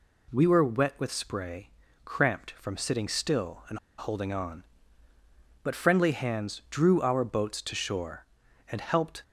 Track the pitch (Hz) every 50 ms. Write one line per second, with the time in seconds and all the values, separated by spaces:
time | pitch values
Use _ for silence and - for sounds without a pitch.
0 | _ _ _ _ _ - 117 120 160 175 175 170 156 127 110 120 139 139 - -
1 | 139 - - - - - - 98 92 87 85 92 104 _ - _ - _ _ _
2 | _ - - - 147 127 98 - - - - - - 104 95 - - - 135 117
3 | 104 98 - - - - 156 120 92 85 85 - - - 107 - _ _ _ -
4 | - - 107 98 101 98 98 98 92 85 82 82 - _ _ _ _ _ - -
5 | - _ _ _ _ _ - - - _ - _ _ 139 - - - 170 180 185
6 | 175 165 135 - 131 120 113 110 104 101 - - _ _ - 143 156 180 185 165
7 | - 127 127 131 120 107 - 107 104 107 - - - - 107 - - - 104 92
8 | 85 82 76 - - _ _ _ _ _ _ _ _ - - 104 - - - 165
9 | 160 160 - - - _